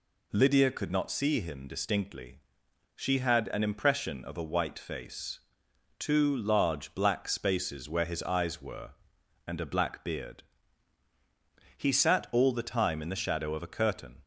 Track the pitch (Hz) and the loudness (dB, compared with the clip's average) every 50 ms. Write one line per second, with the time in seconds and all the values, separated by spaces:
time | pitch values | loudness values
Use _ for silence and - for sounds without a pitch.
0 | _ _ _ _ _ _ - 104 123 139 139 139 135 131 127 - - 80 90 95 | _ _ _ _ _ _ 2 4 4 6 6 6 4 4 2 -2 -4 0 0 -2
1 | - - - - 139 147 156 120 87 85 71 67 65 67 71 - - - 107 101 | 0 -2 -4 -2 0 0 0 0 -2 -4 -8 -8 -8 -10 -8 -8 -2 0 0 0
2 | 95 - - 67 64 62 65 69 _ _ _ _ _ _ _ _ _ _ _ - | 0 -2 -8 -12 -12 -12 -16 -20 _ _ _ _ _ _ _ _ _ _ _ -6
3 | - - 135 131 127 131 120 117 110 - - 104 107 107 101 - - 143 135 - | -2 0 0 0 2 4 2 2 2 0 -2 0 0 0 -2 2 2 2 2 2
4 | - - 73 65 - 67 76 85 82 80 80 85 85 76 - - - - 78 65 | -4 -6 -6 -6 -8 -8 -6 -6 -4 0 0 0 0 0 -4 -10 -10 -8 -8 -8
5 | 62 - - - - - - - _ _ _ _ _ _ _ _ _ _ _ _ | -8 -10 -12 -10 -10 -10 -10 -12 _ _ _ _ _ _ _ _ _ _ _ _
6 | - - 147 151 147 147 143 127 104 104 107 104 92 85 78 76 - - _ 92 | -2 0 2 2 4 2 0 0 2 4 4 6 6 4 2 -2 -6 -10 _ 0
7 | 101 101 92 - - - - - - 101 95 90 - - - 67 65 76 80 85 | 2 2 2 0 -4 -6 -6 0 0 0 0 2 -2 -4 -8 -10 -8 -2 0 0
8 | 82 82 87 80 - - 92 90 87 85 73 - 65 67 57 55 55 55 - _ | 0 0 -2 -6 -4 -2 0 0 0 0 -4 -6 -10 -10 -10 -10 -12 -14 -16 _
9 | _ _ _ _ _ _ _ _ _ - 87 80 82 71 85 90 87 - - - | _ _ _ _ _ _ _ _ _ -8 -4 -4 -4 -2 0 0 0 0 -2 -8
10 | _ 87 80 71 62 60 60 - _ _ _ _ _ _ _ _ _ _ _ _ | _ -4 -4 -4 -6 -8 -12 -16 _ _ _ _ _ _ _ _ _ _ _ _
11 | _ _ _ _ _ _ _ _ _ _ _ _ _ - _ _ - 143 127 - | _ _ _ _ _ _ _ _ _ _ _ _ _ -20 _ _ 0 0 2 4
12 | - 160 180 180 - - - 120 131 135 117 117 113 - - 120 107 87 80 78 | 4 4 4 2 0 2 4 6 6 6 4 2 -4 -2 0 2 2 2 2 0
13 | 78 82 95 - - 95 82 78 73 76 78 78 82 - - - 113 110 98 - | -2 -4 -4 -4 -2 -2 -2 -2 0 -2 -2 -4 -6 -8 -2 0 2 2 2 -2
14 | - 64 - - - | -10 -16 -16 -18 -20